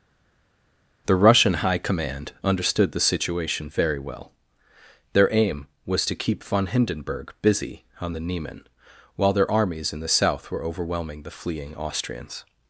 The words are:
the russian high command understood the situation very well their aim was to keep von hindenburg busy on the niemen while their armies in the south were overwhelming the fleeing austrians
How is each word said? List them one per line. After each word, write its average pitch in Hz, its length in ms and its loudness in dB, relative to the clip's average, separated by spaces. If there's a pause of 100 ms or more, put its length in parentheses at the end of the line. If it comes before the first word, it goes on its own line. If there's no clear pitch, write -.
(1080)
the 95 80 6
russian 101 400 6
high 92 220 0
command 71 540 -4 (120)
understood 92 480 2
the - 80 -4
situation 85 720 -2
very 76 320 0
well 67 320 -10 (800)
their 98 220 6
aim 87 340 0 (180)
was 92 220 0
to 92 100 -4
keep - 280 -4
von 98 240 0
hindenburg 85 760 -2
busy 98 440 2 (160)
on 87 120 -4
the 80 60 -6
niemen 82 460 -6 (500)
while 98 180 4
their 98 160 2
armies 90 440 0
in 80 60 -6
the 76 80 -6
south - 440 0
were - 120 -4
overwhelming 82 600 -4
the 78 80 -12
fleeing 78 440 -6
austrians 65 680 -8 (240)